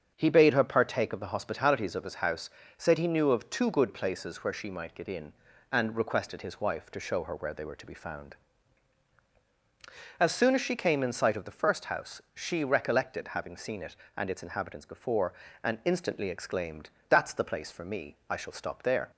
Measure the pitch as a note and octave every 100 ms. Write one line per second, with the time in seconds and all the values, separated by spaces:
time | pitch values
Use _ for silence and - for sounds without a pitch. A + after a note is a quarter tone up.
0 | _ _ D#3+ D#3+ D#3 C3 B2+ C3 B2 -
1 | A2 G2 G2+ G2+ - A2 C3+ C3+ G2 F#2
2 | F#2 - F2 E2 - - - _ - D#3+
3 | E3+ D#3+ D3 A#2 - - A#3+ D3 A2+ -
4 | F#2+ F2+ F2+ - G#2 F#2+ G#2 F2+ E2 -
5 | E2+ F2+ D2+ - _ - _ B2+ A2 A2+
6 | A2 A2 - F2+ G2 - G#2 D#2+ - G2
7 | - F#2+ D#2+ D#2 D2+ D2+ D2+ C2+ - D#2+
8 | E2+ D2+ C#2+ - _ _ _ _ _ _
9 | _ _ _ _ _ _ _ _ - -
10 | - - E3 - B3+ C4 - B3 F3+ D3
11 | B2+ A#2 A#2+ G#2+ - - - - - E2+
12 | - - _ - - E3+ C#3 C3 - B2
13 | - - - F2+ F2 F2 - G#2+ D2+ -
14 | - - G2 F#2 F2 G#2 F2+ D2+ - -
15 | - A2+ F2+ - - - A2+ A2 F3 F3+
16 | C#3+ - G2 E2+ - F#2+ E2+ D#2 - _
17 | _ E3 - - - E2+ - - F2 G#2
18 | D2 - _ F2 - - - - B2+ B2+
19 | -